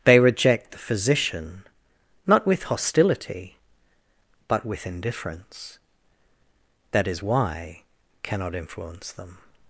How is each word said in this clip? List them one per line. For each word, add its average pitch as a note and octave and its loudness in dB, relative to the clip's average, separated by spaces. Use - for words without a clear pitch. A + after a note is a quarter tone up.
They B2 10
reject B2 4
the - -18
physician G2 -2
not G#3 4
with F#3+ 0
hostility, - 0
but A2 0
with G#2 -8
indifference. F2+ -10
That G2+ 0
is F2+ -6
why F#2+ -4
cannot F#2 -4
influence E2+ -12
them. F2+ -16